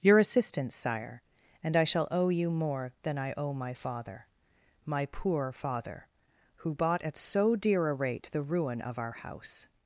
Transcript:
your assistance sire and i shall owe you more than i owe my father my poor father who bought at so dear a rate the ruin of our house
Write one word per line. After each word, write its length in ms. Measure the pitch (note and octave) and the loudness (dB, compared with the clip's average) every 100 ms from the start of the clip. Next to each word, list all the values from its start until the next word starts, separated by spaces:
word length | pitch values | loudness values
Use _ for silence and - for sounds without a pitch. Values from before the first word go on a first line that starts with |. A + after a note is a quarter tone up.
your 140 | G3 G#3+ | 10 8
assistance 580 | G3+ B3 - - B2+ | 8 4 4 0 -4
sire 460 | - B2+ A2+ A2+ A#2 _ _ _ _ | -2 -2 -4 -8 -14 _ _ _ _
and 140 | D#3+ E3 | 0 2
i 60 | |
shall 240 | D#3+ E3+ - | 4 2 0
owe 200 | F3+ F3+ | 2 2
you 200 | F3 E3+ | 2 0
more 420 | E3 D#3 C3+ B2+ _ | 0 -2 -2 -6 _
than 160 | D#3 C#3+ | -6 -4
i 160 | C3+ - | -4 -4
owe 160 | D3 | -6
my 220 | C#3 B2+ | -4 -6
father 500 | B2 C3+ A#2+ A2+ G2 - _ _ _ _ _ | -6 -8 -8 -10 -14 -18 _ _ _ _ _
my 220 | - C#3+ | -6 -4
poor 460 | C#3 - G3 D#3+ C3 | -4 -4 -2 0 -2
father 560 | - C#3+ B2 - - - _ _ _ _ _ | -6 -6 -6 -6 -14 -18 _ _ _ _ _
who 160 | E3 | -8
bought 300 | D3 E3 F3 | 0 0 0
at 120 | D#3 | -4
so 400 | - - G3+ G#3+ | -4 0 2 4
dear 320 | A#3 G#3+ F#3+ D#3 | 4 4 4 2
a 60 | |
rate 340 | C#3 C3+ A#2+ - | 0 -2 -4 -6
the 100 | D3+ | -6
ruin 400 | C#3+ F3 C#3+ A#2+ | -2 -2 -2 -4
of 160 | - A#2+ | -6 -6
our 140 | A#2 | -8
house 560 | - - - - - - _ | -8 -12 -10 -6 -6 -8 _